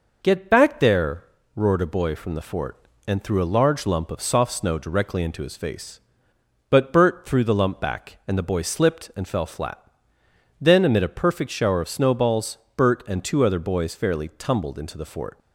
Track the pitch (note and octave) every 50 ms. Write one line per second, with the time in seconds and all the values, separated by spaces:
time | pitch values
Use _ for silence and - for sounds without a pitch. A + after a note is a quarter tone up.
0 | _ _ _ _ - F#3+ F#3+ F#3 - - A3+ A#3+ C#4+ D4 - - D3 A#2 G2+ F2+
1 | D#2+ D2 D2 F2 _ _ _ _ _ _ _ - G#2+ G#2 F#2+ F2 F2+ D#2 - F#2
2 | F2 E2 D2+ - - F#2+ E2 D#2 - - - F2 C#2+ B1 - _ _ _ _ _
3 | _ - G2+ G2 - - G#2+ F#2+ F2+ E2 F#2+ A2+ C3 D3 D3+ C#3 - G2+ F2+ D#2+
4 | D#2+ - D#2+ - - - - A#2+ B2 - - - - F2 E2 D#2+ - E2 D#2+ G2
5 | G2+ - - F#2 E2+ E2 D#2 - C#2+ C2 - - F#2+ D#2 A#1 - - - - _
6 | _ _ _ _ _ _ _ _ _ _ _ _ _ _ C#3+ C3+ C3 - - E3+
7 | F3 F3 - - - - C#3 B2+ A#2 A2 G#2+ G2+ G2 F#2+ E2+ - - D2 A#1 -
8 | _ - - _ _ - F#2+ F#2+ F2 F2 F#2+ E2+ E2 - - - D#3+ E3 E3 -
9 | - - - G2+ F#2+ - - F#2 E2 - - - D#2 B1 - _ _ _ _ _
10 | _ _ _ _ _ _ _ _ _ _ _ _ C#3 D#3 F3+ F#3+ F#3+ D3+ A2+ G#2
11 | F2+ E2+ - - - F3 E3 - D3 B2 - - A#2 G2+ F#2+ F2 E2 - - -
12 | C#3 C3 B2+ A#2 B2 A#2 A2+ A2 G#2+ - - _ _ _ _ - C3 B2 B2 -
13 | - - F#2+ F2+ - - - D3 C3 G#2 F#2 F2 E2 G2 F#2 F2+ E2 D#2+ - -
14 | - G2 F2 D2+ D#2 D#2+ _ _ - - C3 A2 E2 C#2+ C2+ - D2+ E2 - D2+
15 | D#2 - - E2 C2 G1+ - _ _ _